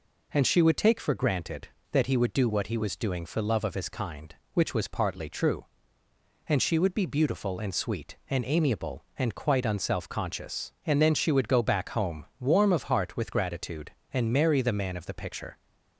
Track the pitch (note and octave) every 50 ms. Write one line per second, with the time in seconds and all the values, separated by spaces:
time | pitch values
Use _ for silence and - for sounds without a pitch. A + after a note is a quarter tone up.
0 | _ _ _ _ _ _ - D3 C3 - - F3+ E3 D#3+ D#3 - - G#3+ A#3 -
1 | - - B2+ - C#3 A#2 F#2+ F2+ E2+ - D#2+ D2 - - _ _ _ _ - C#3
2 | B2 - C3 B2 B2 A2+ _ C#3 B2+ A2+ G#2 G#2 G2 - A#2 A2+ A2 G2+ - -
3 | - G2+ F2+ F2 E2+ - - A2+ G#2 G#2+ A2+ A2 - G2 - G2+ F2 - - -
4 | G#2 F2 D#2 D2+ D#2 - - _ _ _ _ F3 D#3+ - - A#2 - - - -
5 | A2+ G2 - F#2 F#2+ - - - E3 D3+ G2+ C2 - _ _ _ _ _ _ _
6 | _ _ _ _ _ _ _ _ _ - D#3 C3 - - E3 D#3+ F3 F#3+ - A3
7 | F#3+ C3+ A#2 D3 D#3 B2+ A#2 - - G2+ F#2 F#2+ G#2+ G2 F2+ - - A#2+ G#2+ E2
8 | - - - _ _ - C#3 C3 - - D3 E3+ D#3+ C#3+ A2 - - D#2 C2+ -
9 | _ _ _ - C3 A#2 - - - - C#3 C3 A2+ A2+ G#2+ G2+ - - A#2 G#2+
10 | - - - - F#2+ E2+ - - - - - - - - _ _ _ D#3+ D3 C#3+
11 | D3+ D#3+ D#3 - - E3+ C#3+ C3+ B2 - C3 B2 A2+ - G#2+ F#2+ - - - A#2
12 | G2+ F2 D#2+ D#2 D2+ - _ _ B2 C3 D#3 G3 G#3+ G3+ F#3 D3 - - C3+ G#2+
13 | F2+ - - - A2+ - - A2 F#2+ F2 E2+ D#2+ - - E2+ D#2 D2+ - - _
14 | _ _ - B2+ A#2+ A2+ A#2+ C#3 D#3+ E3 D3+ C3+ A#2 A#2+ G#2 G2+ G2 F#2 F2+ F2+
15 | F2 - F#2 - F#2+ F2+ - - - - - _ _ _ _ _ _ _ _